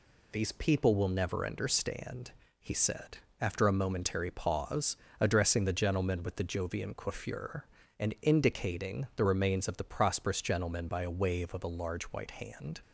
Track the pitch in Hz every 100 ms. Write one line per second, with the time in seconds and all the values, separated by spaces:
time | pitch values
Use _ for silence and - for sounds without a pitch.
0 | _ - _ 107 110 - - 147 123 101
1 | 98 95 92 90 52 - - - - -
2 | - - - - - _ - - - -
3 | - - - _ 110 - 104 98 95 92
4 | 90 92 87 - - 78 69 147 - -
5 | - - 107 107 101 117 95 92 101 95
6 | 92 90 87 - 90 98 90 104 98 -
7 | - - - - - 147 - - - _
8 | 107 - - 156 131 - 98 87 95 113
9 | 139 - 101 95 98 95 95 - - -
10 | 101 - 101 - - 90 87 85 85 87
11 | 90 87 95 87 85 90 85 85 85 85
12 | - - - - 53 - 143 165 -